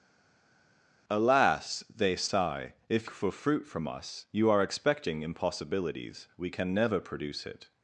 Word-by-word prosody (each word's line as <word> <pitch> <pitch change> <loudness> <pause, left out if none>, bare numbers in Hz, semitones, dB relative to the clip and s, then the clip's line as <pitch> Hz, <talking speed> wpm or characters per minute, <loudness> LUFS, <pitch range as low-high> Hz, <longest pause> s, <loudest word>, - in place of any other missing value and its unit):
"Alas!" 115 +6 +4
they 95 -3 +2
sigh, - - 0 0.2
"if 115 0 0
for 95 - -2
fruit 145 +7 0
from 80 -2 -6
us, - - -9
you 110 +1 +4
are 100 -1 +6
expecting 100 - 0
impossibilities: 80 -6 -4
we 90 +1 -5
can 95 +1 -2
never 115 0 +3
produce 75 -1 -7
it." - - -14
100 Hz, 130 wpm, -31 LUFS, 90-115 Hz, 0.2 s, are